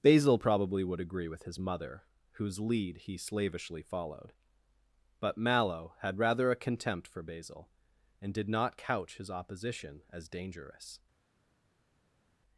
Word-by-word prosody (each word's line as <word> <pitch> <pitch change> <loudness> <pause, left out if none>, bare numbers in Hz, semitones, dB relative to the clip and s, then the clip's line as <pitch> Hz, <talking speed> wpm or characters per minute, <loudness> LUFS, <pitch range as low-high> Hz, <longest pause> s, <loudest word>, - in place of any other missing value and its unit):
Basil 145 -5 +10
probably 100 -1 +3
would 90 -1 -2
agree 90 -1 -4
with 80 +1 -10
his 90 0 -9
mother, 90 -2 -4 0.3
whose 105 -2 -4
lead 105 -5 0
he 95 -2 -9
slavishly 90 -4 -3
followed. 85 -4 -7 0.9
But - - 0
Mallow 110 -9 +3
had 95 -1 -2
rather 115 +3 +5
a 125 - +5
contempt 120 -9 -2
for 95 - -10
Basil, 80 0 -12 0.5
and 100 0 -6
did 105 0 -2
not 110 +3 +1
couch - - -2
his 95 - -10
opposition 90 -4 -7
as 85 -2 -12
dangerous. 90 -1 -10
95 Hz, 135 wpm, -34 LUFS, 85-110 Hz, 0.9 s, Basil